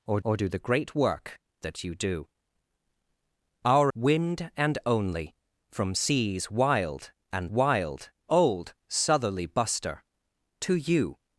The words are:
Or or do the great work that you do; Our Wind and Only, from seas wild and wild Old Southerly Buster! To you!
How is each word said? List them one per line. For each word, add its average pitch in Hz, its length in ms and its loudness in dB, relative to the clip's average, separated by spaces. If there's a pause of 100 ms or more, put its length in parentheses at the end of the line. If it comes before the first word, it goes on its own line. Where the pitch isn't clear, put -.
Or 104 180 0
or 107 140 2
do 101 140 0
the 92 100 -4
great - 360 -2
work 117 440 -2 (220)
that - 220 -8
you 87 120 -6
do; 90 320 -2 (1400)
Our 139 300 4
Wind 165 640 0
and 147 300 0
Only, 95 480 0 (360)
from 95 240 -2
seas 104 560 0
wild 107 640 -2 (200)
and 90 180 -4
wild 104 640 0 (180)
Old 127 440 2 (160)
Southerly 107 560 0
Buster! 85 580 -4 (580)
To 185 140 0
you! 143 440 0 (200)